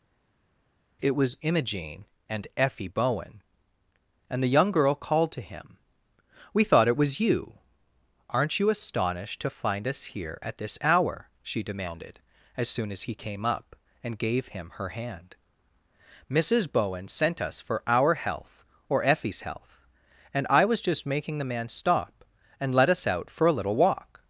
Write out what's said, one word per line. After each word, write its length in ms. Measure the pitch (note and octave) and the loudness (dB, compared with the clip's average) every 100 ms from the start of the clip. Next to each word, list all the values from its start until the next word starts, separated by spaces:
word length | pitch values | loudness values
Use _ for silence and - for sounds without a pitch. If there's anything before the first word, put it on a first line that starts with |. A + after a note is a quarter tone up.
| _ _ _ _ _ _ _ _ _ _ | _ _ _ _ _ _ _ _ _ _
It 160 | C#3 C3+ | -2 0
was 220 | C3 - | 0 0
Imogene 640 | D#3 E3+ B2+ G2 D#2 D2 - _ _ | -2 -2 -4 -8 -10 -14 -18 _ _
and 180 | A2 G2 - | -8 -8 -2
Effie 340 | C3+ - F#2 | -2 -2 -6
Bowen, 480 | - B2+ G#2 E2 - _ _ _ _ _ _ _ _ _ | -2 -2 -2 -8 -18 _ _ _ _ _ _ _ _ _
and 140 | C3 | -2
the 120 | B2+ | 2
young 160 | C#3 G3 | 4 4
girl 240 | F3 C#3 | 2 2
called 380 | C#3+ - D#3 E3 | 0 0 0 0
to 80 | - | -4
him: 380 | G2+ E2 - - _ _ _ _ _ - - | -12 -14 -16 -20 _ _ _ _ _ -20 -4
"We 100 | G#3 | 0
thought 260 | G#3+ C3 A2+ | 6 6 6
it 80 | B2 | 4
was 220 | C#3+ C#3 | 2 2
you. 420 | A3 G#2 - - _ _ _ _ _ _ - | 0 0 -2 -18 _ _ _ _ _ _ -6
Aren't 320 | B2 D3+ - | -2 -2 0
you 80 | G3+ | 0
astonished 720 | G#3 - A#2+ F2+ F2 G2+ - | 2 0 0 -2 -2 -8 -6
to 80 | C#3 | -8
find 400 | - A2 G2+ A2+ | -4 -2 -2 -4
us 240 | - - | -6 -6
here 260 | G#2 D#2+ - | -8 -8 -8
at 160 | A2 - | -12 -8
this 180 | G#2 - | -6 -2
hour?" 480 | D3 F3 C#3+ - - _ | 2 2 2 -4 -14 _
she 200 | - A#2 | -6 -6
demanded, 580 | G2+ G2 F2+ E2 - - _ _ _ | -4 -6 -8 -8 -14 -18 _ _ _
as 140 | - A#2+ | -4 -4
soon 240 | - G#2+ | -2 -4
as 160 | F#2+ - | -4 -6
he 60 | |
came 320 | G#2+ A2 G2+ A2 | -8 -10 -6 -4
up, 280 | G#2 - - _ _ | -4 -8 -20 _ _
and 140 | A#2+ A2+ | -10 -4
gave 300 | A2 B2 - | -2 -2 -4
him 240 | F#2+ E2+ | -12 -12
her 160 | - F#2+ | -10 -10
hand. 460 | A#2 A#2+ F2 F2+ - _ _ _ _ _ _ _ - _ | -8 -10 -12 -16 -20 _ _ _ _ _ _ _ -20 _
"Missus 380 | C#3 D#3+ A#3 E3+ | 0 2 0 2
Bowen 420 | B2 G2+ F2+ F#2+ | 0 0 -4 -2
sent 320 | - D#3 E3+ | 2 2 -2
us 220 | D#2+ - | -6 -6
for 200 | - A2+ - | -4 -4 2
our 260 | A#2+ D3 | 2 4
health, 500 | E3 - D#2+ - _ _ _ _ | 0 -4 -6 -10 _ _ _ _
or 120 | C3+ | 0
Effie's 380 | B2 - A2+ - | 2 2 0 -4
health, 460 | - D#2 _ _ _ _ _ _ - | -6 -12 _ _ _ _ _ _ -8
and 120 | C#3 C#3 | -6 2
I 160 | C#3+ G3+ | 4 4
was 160 | A#3 | 0
just 240 | - D#3 C#3+ | 0 0 0
making 320 | C#3+ C#3+ D3+ | -4 -4 -6
the 100 | C3+ | -4
man 220 | A#2+ A#2 | -4 2
stop 560 | - F#3 D#3+ - _ _ _ _ _ | 2 4 0 -2 _ _ _ _ _
and 140 | C3+ | 2
let 160 | B2+ C#3+ | 4 6
us 160 | F3 C3 | 6 4
out 240 | F2+ - | 4 -6
for 160 | - E3 | 2 2
a 60 | |
little 240 | C3+ G2 A2 | 2 0 4
walk." 420 | F3+ D3+ - - | 4 2 -8 -20